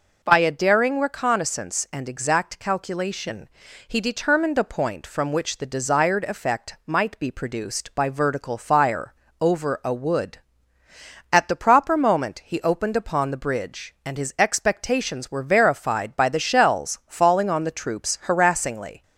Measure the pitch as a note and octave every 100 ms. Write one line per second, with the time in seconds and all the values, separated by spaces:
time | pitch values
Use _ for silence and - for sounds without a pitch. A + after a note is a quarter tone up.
0 | _ _ - E3+ E3 C#3+ F#3 G#3 B3 C#4
1 | C#4 - B3 A3+ D#3 - F#2 - - C#3
2 | B2+ B2 B2+ D#3+ - - G3+ F#3+ - F3+
3 | F#3+ F#3+ - G#2+ - _ - - _ A3+
4 | A3 A#3 - D4+ D#4+ C4+ G#3 - C3 F#2+
5 | - - D3 D#3 E3 - C3 C3+ C3 C#3+
6 | E3 G3 - - C3 A#2 - - - E3
7 | G#3+ - C3+ - B2+ A#2 G#2+ - - -
8 | C#3 C3+ D3 C#3+ - A#2 - D3+ C#3 G2+
9 | - _ _ _ E3 E3+ D3+ - B2+ B2
10 | C#3+ E3 F#2 - _ _ _ _ _ -
11 | - - _ F3 - F3 - B3+ C#4+ D#4+
12 | B3+ E3 A#2+ - _ E3+ E3+ E3+ G#3+ A3
13 | A3 D3+ C#3 C3+ C#3+ B2+ F#2 - - _
14 | C#3 C#3 C3+ - A3 - G#3+ - - B3+
15 | - C3+ B2+ C#3 C3+ G#3 G#3+ C3+ - A2
16 | G#2+ - C3 D#3 - B3+ G3 G2 C#2+ -
17 | _ - F3 F#3 G3+ D#3+ D#3+ - - G#2+
18 | - - - F3 F3+ E3+ C3+ A2 F#2+ -
19 | _